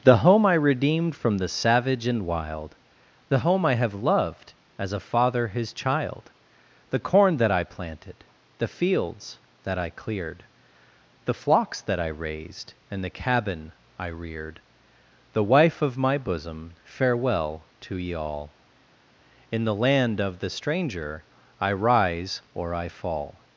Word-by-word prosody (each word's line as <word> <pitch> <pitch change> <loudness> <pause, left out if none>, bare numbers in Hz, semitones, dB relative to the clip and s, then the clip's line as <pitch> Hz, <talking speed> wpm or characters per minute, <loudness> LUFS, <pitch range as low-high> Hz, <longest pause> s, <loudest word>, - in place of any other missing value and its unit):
The 130 -3 +10
home 200 - +7
I 180 - +6
redeemed 155 +2 +3
from 115 -7 0
the 95 -1 -1
savage 120 +5 +2
and 120 -5 0
wild; 80 -2 -5 0.6
The 135 +1 +2
home 180 +1 +3
I 130 - +4
have 120 -3 0
loved 100 - 0 0.2
as 100 0 -5
a 105 - -2
father 120 +3 +1
his 115 +1 -5
child; - - -3 0.6
The - - 0
corn 195 -2 +5
that 115 -6 +3
I 90 -2 +2
planted, 80 -4 -12 0.4
the - - -1
fields 85 - -2 0.3
that 95 -1 -3
I 90 -2 -3
cleared, 85 -2 -8 0.8
The - - 0
flocks - - +2
that 95 -3 -2
I 85 - -1
raised, 80 0 -9
and 100 -2 -6
the 90 - -4
cabin 100 -12 -2 0.3
I 90 - -5
reared; 80 -1 -10 0.7
The 110 - +2
wife 145 +10 +6
of 140 -4 0
my 135 +1 +2
bosom 85 - -7
Farewell 120 - 0 0.2
to 95 - -8
ye 90 -1 -5
all! 75 -2 -7 1.0
In 115 0 -1
the 110 -2 +1
land 125 -1 +3
of 95 -3 -2
the 95 - -4
stranger 95 - -4 0.4
I 100 +1 +2
rise 95 -4 +2
or 85 0 -5
I 85 0 -4
fall. 75 -3 -7
100 Hz, 150 wpm, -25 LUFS, 85-125 Hz, 1.0 s, The